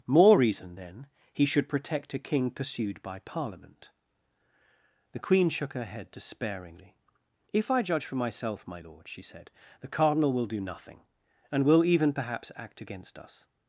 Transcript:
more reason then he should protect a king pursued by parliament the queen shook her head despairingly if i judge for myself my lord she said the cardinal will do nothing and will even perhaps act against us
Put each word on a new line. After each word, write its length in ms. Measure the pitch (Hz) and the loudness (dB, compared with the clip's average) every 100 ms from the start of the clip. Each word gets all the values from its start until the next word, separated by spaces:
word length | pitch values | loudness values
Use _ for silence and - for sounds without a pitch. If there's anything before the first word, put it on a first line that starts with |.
| - | 4
more 320 | 147 202 190 | 8 10 10
reason 400 | 120 98 92 | 6 2 -8
then 320 | 90 90 98 139 _ _ | -14 -14 -16 -20 _ _
he 120 | - | 0
should 240 | 143 147 135 | 2 2 0
protect 440 | 139 - 151 - | -4 -4 -6 -6
a 60 | 131 | -10
king 320 | - 143 127 | -2 0 0
pursued 500 | - 135 - 107 92 | -4 -8 -4 -6 -6
by 180 | 95 95 | -10 -12
parliament 720 | - 170 131 95 82 80 - _ _ _ _ _ _ _ _ _ _ _ _ | -10 -8 -8 -10 -18 _ -20 _ _ _ _ _ _ _ _ _ _ _ _
the 60 | - | -14
queen 300 | - 190 175 | 2 4 4
shook 240 | - 139 | 0 -6
her 120 | 131 | -6
head 260 | 107 107 95 | -8 -10 -12
despairingly 840 | - - - 110 98 87 85 95 _ _ _ _ _ _ | -14 -14 -8 -6 -6 -10 -16 -20 _ _ _ _ _ _
if 200 | 214 214 | -2 0
i 100 | 254 | -2
judge 240 | 180 160 | 0 -2
for 100 | - | -2
myself 520 | 131 120 - 117 101 - | -4 -4 -4 -6 -6 -10
my 120 | 87 | -12
lord 300 | 80 80 - | -14 -18 -18
she 160 | - | -14
said 280 | - 87 85 _ - - | -14 -16 -20 _ -20 -18
the 80 | - | -10
cardinal 460 | - 156 147 147 | 0 2 4 2
will 140 | 123 113 | 2 -2
do 120 | 107 | -4
nothing 460 | 95 85 - - _ _ _ _ _ | -6 -10 -16 -20 _ _ _ _ _
and 160 | 139 | 0
will 200 | 139 165 | 6 6
even 280 | 170 170 151 | 6 4 4
perhaps 380 | 139 120 117 - - | 0 -6 -8 -10 -14
act 240 | 113 - | -16 -14
against 360 | 107 98 87 - | -12 -12 -12 -18
us 300 | - - _ _ | -18 -20 _ _